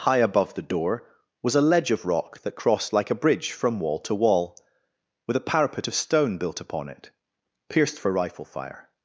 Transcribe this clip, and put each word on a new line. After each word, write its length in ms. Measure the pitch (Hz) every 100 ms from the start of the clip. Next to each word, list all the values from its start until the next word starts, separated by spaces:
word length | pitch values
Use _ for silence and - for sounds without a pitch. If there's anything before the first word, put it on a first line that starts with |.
High 160 | 139 131
above 380 | 110 101 92
the 80 | -
door 400 | 80 90 85 117 - _ _ _
was 140 | 123 139
a 120 | 151
ledge 220 | 175 143
of 140 | 110
rock 380 | 90 85 - -
that 120 | -
crossed 400 | - 123 104 -
like 180 | 104 104
a 120 | 113
bridge 320 | 160 107 -
from 260 | - 127 110
wall 180 | 80 78
to 140 | -
wall, 440 | 101 113 92 87 - _ _ _ _ _ _ -
with 120 | 120
a 100 | -
parapet 400 | 160 143 - -
of 60 |
stone 420 | - - 156 139 87
built 240 | 87 -
upon 300 | 85 80 71
it, 220 | 69 - _ _ _ _ _ _
pierced 280 | 160 143 -
for 140 | 101
rifle 320 | 92 90 -
fire. 460 | 78 67 67 - - _